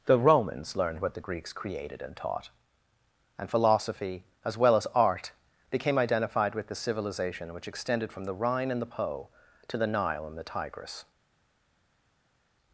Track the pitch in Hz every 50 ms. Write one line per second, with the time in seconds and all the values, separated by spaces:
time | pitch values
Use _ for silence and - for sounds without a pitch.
0 | _ - 135 120 120 151 156 135 107 85 - 67 80 - - 98 90 82 80 85
1 | 95 90 - 90 87 - 90 82 78 - - - - 104 90 73 73 71 69 65
2 | 67 65 78 - - 60 50 - - - _ _ _ _ _ _ _ _ _ _
3 | _ _ _ _ _ _ _ - 98 - - 117 113 110 110 104 - - 107 -
4 | 104 95 92 90 - _ _ _ _ 117 104 110 123 123 113 107 - - - 127
5 | 113 101 90 87 - - - _ _ _ _ _ _ _ - 127 - 147 143 135
6 | 123 113 120 110 110 104 - 117 104 101 104 110 104 - 101 - - 123 110 110
7 | 104 104 92 - 92 92 90 - 85 82 85 87 - 101 - - - - 120 113
8 | 110 104 - 98 95 98 95 95 113 120 127 127 131 131 123 120 117 120 - -
9 | 107 82 73 69 65 - _ - - _ _ _ - - - 113 113 107 110 104
10 | 95 82 78 73 78 78 78 82 80 - - 98 78 73 - - - - - -
11 | - _ _ _ _ _ _ _ _ _ _ _ _ _ _ _ _ _ _ _
12 | _ _ _ _ _ _ _ _ _ _ _ _ _ _